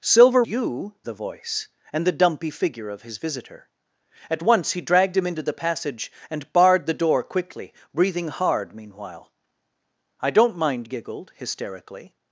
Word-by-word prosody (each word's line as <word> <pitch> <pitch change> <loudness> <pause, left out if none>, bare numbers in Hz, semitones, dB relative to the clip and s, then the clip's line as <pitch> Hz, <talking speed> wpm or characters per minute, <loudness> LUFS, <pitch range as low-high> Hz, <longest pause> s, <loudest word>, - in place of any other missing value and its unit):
Silver 245 +2 +8
you 210 - -4
the - - -6
voice 455 -3 -6 0.2
and 155 +2 -1
the 180 - +4
dumpy 165 -3 +2
figure 120 - -4
of 100 +1 -10
his 115 -2 -9
visitor. 145 -4 -8 0.6
At 160 0 -3
once 225 -6 +4
he 180 - -5
dragged 180 +2 +4
him 190 -1 +2
into 175 -3 -3
the 150 - -3
passage 150 -8 -4 0.2
and 150 -2 -8
barred 185 0 +6
the 160 - 0
door 165 0 +1
quickly, 185 -1 -6 0.2
breathing 175 0 +1
hard 180 -4 -1
meanwhile. 100 -6 -14 0.9
"I - - 0
don't 225 -3 +5
mind 130 -8 -2
giggled, 115 0 -10
hysterically. 95 -3 -9
165 Hz, 155 wpm, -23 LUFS, 135-185 Hz, 0.9 s, Silver